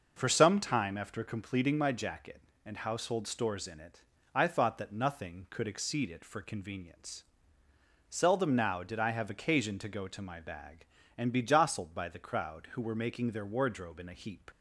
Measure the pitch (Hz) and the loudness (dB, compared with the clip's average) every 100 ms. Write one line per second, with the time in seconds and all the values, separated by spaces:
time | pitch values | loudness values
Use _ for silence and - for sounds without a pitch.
0 | _ - 127 - 160 202 - 120 101 101 | _ -2 0 8 8 8 2 2 2 -2
1 | 101 - 110 117 - 127 127 151 143 117 | -4 -6 -4 -6 0 2 2 2 0 0
2 | 104 82 - - _ _ 104 107 110 113 | -4 -6 -14 -20 _ _ -12 -6 -4 -4
3 | - 113 107 - 113 101 92 78 85 - | -2 -4 -4 -2 -2 -2 -8 -12 -16 -20
4 | _ _ _ 127 170 160 117 - 104 104 | _ _ _ 2 4 4 2 2 -8 0
5 | 135 - 92 87 95 - 110 98 - 151 | 0 0 -10 -10 -12 -6 -4 -4 -4 -2
6 | 107 80 - 110 - 107 95 98 85 - | -2 -6 -12 -12 -8 -8 -6 -10 -12 -16
7 | - - _ _ _ _ _ _ _ _ | -14 -14 _ _ _ _ _ _ _ _
8 | _ - 170 190 175 123 107 90 95 110 | _ 2 4 6 4 4 2 0 -4 0
9 | 113 117 107 104 - 151 107 98 107 101 | 0 0 -4 -4 2 2 2 -6 -6 -6
10 | 95 - 95 85 82 78 73 80 - _ | -8 -8 -10 -10 -10 -12 -12 -18 -20 _
11 | - - 120 123 113 147 160 - 85 87 | -18 -2 2 2 6 6 6 2 -6 -6
12 | 87 85 - 113 80 80 - - 113 110 | -6 -8 -4 -4 -4 -8 -10 -6 -4 -2
13 | 117 120 120 107 101 113 135 98 87 82 | -2 -2 -2 -2 -4 0 0 -2 -10 -10
14 | 90 90 - 87 - - | -12 -10 -10 -12 -16 -20